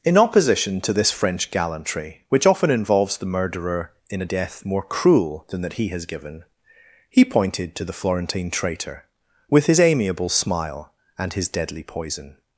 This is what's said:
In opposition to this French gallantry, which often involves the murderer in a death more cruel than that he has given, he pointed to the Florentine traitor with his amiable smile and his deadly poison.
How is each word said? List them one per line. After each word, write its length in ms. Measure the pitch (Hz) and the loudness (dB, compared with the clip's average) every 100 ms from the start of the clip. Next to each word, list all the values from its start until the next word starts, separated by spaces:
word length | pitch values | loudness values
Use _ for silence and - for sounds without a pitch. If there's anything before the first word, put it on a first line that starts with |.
In 140 | 165 185 | 4 4
opposition 640 | 226 226 151 98 - 95 | 6 4 4 0 0 -4
to 120 | 104 | -2
this 180 | 101 104 | 0 0
French 400 | - 98 90 - | 0 -4 -2 -4
gallantry, 720 | 95 85 80 78 82 78 - _ | -4 -4 -6 -6 -8 -10 -16 _
which 180 | 135 190 | 4 4
often 240 | 190 165 | 4 2
involves 460 | 120 104 101 98 - | 0 4 2 2 -2
the 100 | 95 | -4
murderer 640 | 92 92 87 87 87 82 _ _ | -2 -2 -4 -4 -4 -6 _ _
in 100 | 98 | -8
a 60 | |
death 420 | 92 92 92 - | -4 -4 -4 -8
more 160 | 101 98 | -4 -4
cruel 640 | - - 180 147 80 78 - | -4 2 4 4 2 -8 -8
than 120 | 92 | -8
that 120 | 87 | -6
he 160 | - 104 | -4 -4
has 160 | 87 | -6
given, 380 | 82 78 73 80 - _ _ _ _ _ _ | -8 -10 -12 -16 -20 _ _ _ _ _ _
he 160 | - | 4
pointed 500 | 254 - 95 - 87 | 6 4 2 -2 -8
to 80 | - | -6
the 80 | 87 | -8
Florentine 580 | - 95 90 87 95 87 | -4 -2 -2 -2 -4 -4
traitor 540 | - 92 80 - 69 _ _ _ _ _ | -4 -4 -4 -10 -12 _ _ _ _ _
with 180 | 147 147 | 4 6
his 140 | 165 | 6
amiable 480 | 170 147 98 87 90 | 6 4 0 -2 -2
smile 640 | - - 85 80 71 76 _ _ - | -2 -2 -2 -4 -8 -14 _ _ -8
and 160 | 92 | -6
his 160 | 101 90 | -4 -4
deadly 340 | 90 80 80 | -4 -6 -8
poison. 540 | - 85 80 76 71 73 _ | -10 -10 -8 -10 -12 -20 _